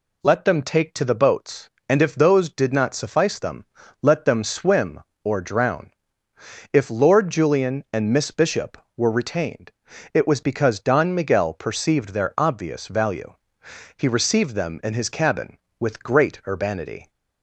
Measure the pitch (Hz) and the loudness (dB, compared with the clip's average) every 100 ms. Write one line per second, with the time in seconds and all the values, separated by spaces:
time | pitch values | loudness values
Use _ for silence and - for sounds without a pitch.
0 | _ _ 135 175 196 165 135 160 160 - | _ _ 2 2 2 0 0 -2 -2 -4
1 | 127 113 135 101 - - - _ - 139 | -2 2 4 2 -6 -20 -20 _ -2 0
2 | 156 - 156 196 170 - 131 139 127 - | 0 4 4 4 0 -2 -2 0 -2 -4
3 | 110 151 202 - 87 64 - _ - _ | -4 -2 -2 -4 -8 -10 -18 _ -20 _
4 | 135 156 - 117 107 - 180 196 92 73 | 2 4 2 0 -2 -2 2 2 0 -8
5 | _ _ 104 101 87 101 123 78 - _ | _ _ -4 -4 -2 0 0 -2 -14 _
6 | _ _ _ _ - - - 143 131 113 | _ _ _ _ -20 -20 0 0 2 2
7 | 147 202 185 160 156 143 127 139 - 113 | 4 4 2 0 0 0 -2 -6 -6 -4
8 | 107 131 143 - 165 113 - - _ - | 0 0 0 -2 0 0 -6 -14 _ -2
9 | 117 113 - 170 143 - - _ _ - | -2 -2 -6 -6 -6 -10 -20 _ _ -20
10 | - 156 151 143 147 - 139 104 - 135 | -2 0 2 0 0 2 2 2 0 2
11 | 170 180 151 113 82 - 113 - - 156 | 2 -2 2 2 2 -4 -8 -4 0 0
12 | 104 98 95 - 160 110 87 62 - 98 | -2 -4 -2 0 -2 -2 -10 -10 -6 -2
13 | 110 82 - _ _ _ - - - _ | -2 -4 -10 _ _ _ -20 -20 -20 _
14 | 139 117 - 220 170 101 85 80 110 110 | 0 0 0 0 0 -4 -6 -6 -6 -6
15 | 113 - 156 - - _ _ _ 117 - | -6 -2 -2 -2 -8 _ _ _ -6 -6
16 | - 135 120 - - 95 101 95 69 52 | 0 2 2 -2 -8 -4 -4 -6 -10 -14
17 | _ _ _ _ | _ _ _ _